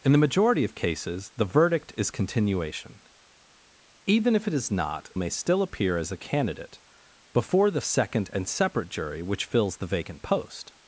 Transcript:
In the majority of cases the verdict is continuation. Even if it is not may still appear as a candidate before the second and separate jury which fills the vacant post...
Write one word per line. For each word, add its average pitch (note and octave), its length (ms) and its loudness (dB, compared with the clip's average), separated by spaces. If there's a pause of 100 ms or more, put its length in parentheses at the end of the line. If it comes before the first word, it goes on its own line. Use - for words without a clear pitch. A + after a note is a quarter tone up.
In C3+ 100 6
the D3 140 6
majority G3 360 2
of G2+ 100 -2
cases F2 640 -4
the A2+ 80 2
verdict D#3+ 500 2
is G#2+ 140 -2
continuation. F#2+ 920 -2 (1040)
Even A3 280 4
if G#3+ 120 0
it F3+ 60 -2
is C3+ 180 -2
not D2+ 420 -4
may F2+ 160 -2
still F3+ 320 0
appear F#2 360 0
as D#2+ 140 -4
a F#2 60 -6
candidate A2 640 -4 (540)
before F#3+ 360 4
the D#3+ 120 -2
second G#2+ 500 0
and F#2 160 -2
separate F3 400 -2
jury D#2+ 340 -6
which F#2+ 240 -4
fills G#2+ 320 0
the F#2+ 100 -6
vacant F2 340 -4
post... - 520 -4 (160)